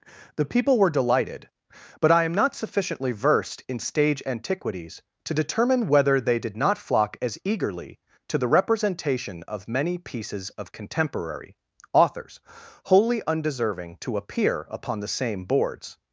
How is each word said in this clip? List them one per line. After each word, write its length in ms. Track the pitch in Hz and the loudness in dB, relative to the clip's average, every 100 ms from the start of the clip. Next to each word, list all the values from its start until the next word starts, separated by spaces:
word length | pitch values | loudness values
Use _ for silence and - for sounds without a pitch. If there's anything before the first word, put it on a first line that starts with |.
| - - - | -20 -20 -12
The 100 | - | -4
people 340 | 139 240 247 247 | 0 2 4 4
were 100 | 190 | 4
delighted: 580 | 143 120 131 110 71 - _ _ - - - | 4 2 2 0 -8 -16 _ _ -20 -20 0
but 100 | 156 | 4
I 140 | 170 | 4
am 100 | 165 | 4
not 220 | 175 262 | 0 0
sufficiently 560 | - 214 - 175 165 131 | -2 -4 -2 -2 -4 -4
versed 520 | 110 131 123 - - - | 0 2 2 0 -12 -8
in 120 | 120 | -8
stage 440 | - - 151 143 | -4 0 2 0
antiquities 760 | - 120 - 185 117 92 82 - _ _ | -4 -6 -4 -4 -4 -6 -12 -16 _ _
to 80 | - | -4
determine 560 | 151 151 - 247 254 190 | -2 -2 0 2 2 4
whether 320 | 143 139 135 | 4 6 2
they 180 | 117 120 | 2 0
did 160 | 110 | -2
not 220 | 104 147 202 | -2 -2 -2
flock 400 | - 120 107 - | 0 2 2 -2
as 160 | 120 - | -8 -4
eagerly 560 | 190 214 120 87 71 - _ _ - | -4 -2 -2 -4 -10 -16 _ _ -6
to 80 | 143 | -2
the 100 | 123 | 4
representation 960 | 151 190 220 208 180 151 131 - 87 | 4 4 0 0 -2 -2 -2 -4 -10
of 240 | - 104 110 | -10 -10 -4
many 300 | 123 160 180 | -2 -2 -4
pieces 540 | - 120 101 101 92 | -8 -8 -6 -8 -8
of 200 | - 98 | -12 -12
contemporary 840 | - 104 - 156 101 82 71 - _ _ _ _ | -12 -8 -2 -2 -2 -6 -8 -12 _ _ _ _
Authors, 480 | 147 165 - - - _ - - - | 4 4 0 -12 -20 _ -20 -20 -20
wholly 360 | - 190 226 240 - | 4 4 6 0 0
undeserving 720 | 160 151 127 113 90 87 87 | -2 -2 -2 -2 -2 -10 -8
to 180 | - | -4
appear 520 | 107 - - 185 82 - | -4 -4 0 0 0 -6
upon 320 | 101 - 107 | -8 -6 -6
the 80 | 101 | -6
same 340 | - 123 98 | -4 -4 -4
boards. 540 | 92 135 92 65 - - _ | -2 0 0 -4 -16 -20 _